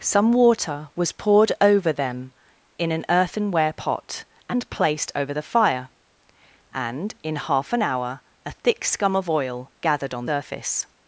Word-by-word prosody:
Some 210 +3 +4
water 225 -12 +3
was 175 -1 0
poured 210 +1 +4
over 200 -5 +5
them, 130 -2 -5 0.5
in 170 -1 0
an 160 0 -3
earthenware 180 -3 +2
pot, - - -5 0.2
and 245 0 -2
placed 150 -1 0
over 140 0 -2
the 150 +1 -4
fire 150 - +2 0.8
and, 130 - -5
in 155 0 -4
half 145 - -1
an 240 - +2
hour, 130 -6 -2 0.2
a - - -7
thick 475 - 0
scum 195 -2 +1
of 190 -2 -1
oil 130 -5 -2
gathered 145 -5 0
on 120 0 -6
surface. 145 +1 -3
155 Hz, 150 wpm, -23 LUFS, 135-200 Hz, 0.8 s, over